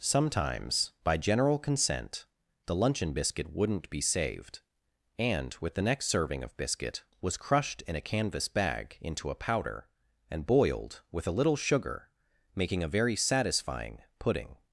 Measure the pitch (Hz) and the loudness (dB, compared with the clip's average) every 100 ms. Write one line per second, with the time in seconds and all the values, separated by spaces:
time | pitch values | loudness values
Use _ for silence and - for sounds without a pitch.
0 | - 143 151 101 71 57 53 - - _ | 2 2 2 2 0 -2 -2 -2 -2 _
1 | - 80 98 110 139 147 147 139 - 64 | 0 2 4 4 4 2 0 2 2 0
2 | 53 - - _ _ _ - 87 120 139 | -4 -12 -14 _ _ _ -2 2 4 4
3 | 85 71 - - 78 82 107 98 - 76 | 0 0 -2 -2 -6 0 0 0 -4 -2
4 | - 92 69 50 - - _ _ _ _ | 0 0 0 -4 -12 -18 _ _ _ _
5 | _ - 120 85 64 - 82 - 104 139 | _ -2 0 0 -2 -4 -4 0 0 0
6 | - 95 76 69 62 - 64 - 58 - | 0 0 0 -4 -6 -6 -4 -4 -6 -8
7 | _ _ 113 - - 139 143 - - 78 | _ _ -4 -4 2 2 2 -8 -6 -6
8 | - 107 107 71 - 104 92 57 52 - | -2 -2 -2 -2 -2 0 0 -2 -8 -10
9 | 80 78 71 67 - 113 76 53 - _ | -8 -6 -6 -4 -2 -2 -2 -8 -14 _
10 | _ _ _ 80 73 135 95 60 53 - | _ _ _ -6 4 6 6 2 -6 -14
11 | _ 85 - 92 151 147 - 139 78 62 | _ -4 -2 2 2 2 2 0 0 -10
12 | - _ _ _ _ - 90 92 82 101 | -14 _ _ _ _ -2 0 0 0 2
13 | 120 104 - 131 107 - - 60 57 55 | 2 2 2 2 2 0 -2 -6 -8 -12
14 | - _ 117 80 - - _ | -20 _ -2 -2 -4 -16 _